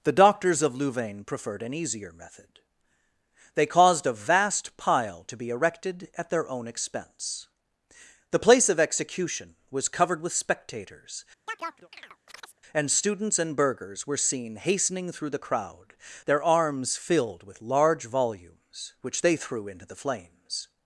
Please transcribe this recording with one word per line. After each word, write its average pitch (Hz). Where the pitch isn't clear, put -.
The 151
doctors 185
of 127
Louvain 117
preferred 110
an 120
easier 110
method. -
They 151
caused 175
a 127
vast 170
pile 110
to 123
be 117
erected 170
at 170
their 165
own 123
expense. -
The 170
place 240
of 170
execution 151
was 131
covered 175
with 170
spectators, -
and 147
students 208
and 160
burghers 113
were 143
seen 117
hastening 180
through 151
the 139
crowd, 95
their 143
arms 156
filled 117
with 98
large 143
volumes, 110
which -
they 175
threw 113
into 92
the -
flames. -